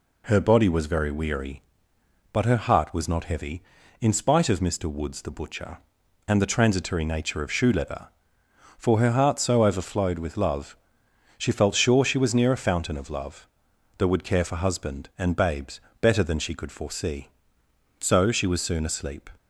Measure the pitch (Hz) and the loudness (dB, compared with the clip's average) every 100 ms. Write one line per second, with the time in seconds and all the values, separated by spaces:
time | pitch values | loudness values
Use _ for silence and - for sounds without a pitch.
0 | _ _ - 104 87 117 104 82 78 82 | _ _ 0 2 6 6 6 2 0 -2
1 | 76 73 78 71 69 69 _ _ _ _ | -2 -4 -4 -4 -6 -12 _ _ _ _
2 | _ _ _ 110 107 120 - 95 76 87 | _ _ _ -2 2 0 4 2 2 -4
3 | 76 82 - 80 73 82 _ _ - _ | -2 -4 -2 -6 -6 -10 _ _ -20 _
4 | 113 104 - 160 165 90 90 - 82 73 | 0 2 2 2 2 0 0 -2 -8 -6
5 | 73 69 - 73 78 - - - _ _ | -6 -8 -12 -10 -12 -12 -14 -16 _ _
6 | _ _ - 104 92 - 113 92 - 85 | _ _ 0 0 2 2 2 2 -2 -2
7 | 78 80 78 78 73 - 123 92 69 - | -2 -2 -4 -6 -6 0 2 2 -2 -10
8 | - _ _ _ _ _ - - - 110 | -14 _ _ _ _ _ -20 -6 0 2
9 | 120 120 139 127 - 120 104 92 - 107 | 2 2 2 0 0 4 4 2 -6 -2
10 | 95 82 82 104 92 71 69 - _ _ | -2 -2 -6 -2 -2 -2 -8 -20 _ _
11 | _ _ _ _ - - 101 - - 127 | _ _ _ _ -4 2 2 4 4 4
12 | 127 135 127 120 123 127 - 87 80 73 | 4 0 0 2 2 2 0 0 -2 -8
13 | 69 71 73 - _ _ _ _ _ - | -8 -8 -10 -14 _ _ _ _ _ -2
14 | 92 92 - 92 87 85 95 85 76 69 | 2 2 2 0 0 0 -2 -2 -6 -8
15 | - - 90 85 90 71 69 - _ _ | -12 -4 -2 2 0 -2 -10 -18 _ _
16 | 113 107 85 80 - 80 71 - 73 - | 2 4 0 -2 -4 -8 -10 -10 -12 -6
17 | 87 71 - _ _ _ _ _ _ _ | -6 -6 -12 _ _ _ _ _ _ _
18 | - 98 101 117 95 87 - 82 78 - | 2 4 4 0 -2 -2 -2 -2 -2 -6
19 | 71 71 - - | -8 -12 -16 -20